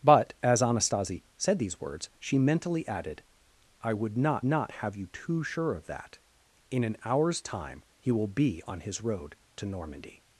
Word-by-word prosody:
But, 150 -1 +9
as 125 0 +6
Anastasie 100 -6 +2
said - - +3
these - - -3
words, - - -7
she 135 - +1
mentally 160 +4 +2
added, - - -6 0.6
"I 115 -1 0
would 110 +1 -3
not 145 0 +2
not 150 +3 +2
have 105 -2 -5
you 95 -2 -8
too 165 - -3
sure 165 +1 -1
of 80 - -11
that; - - -11 0.5
in 125 -2 +1
an 110 -1 -2
hour's 155 +8 +3
time 75 - -8 0.2
he 125 - +1
will 110 -2 +2
be 105 - +1
on 95 -3 -8
his 100 +2 -6
road 100 -11 -4 0.2
to - - -7
Normandy!" 90 -7 -10
115 Hz, 180 wpm, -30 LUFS, 100-145 Hz, 0.6 s, But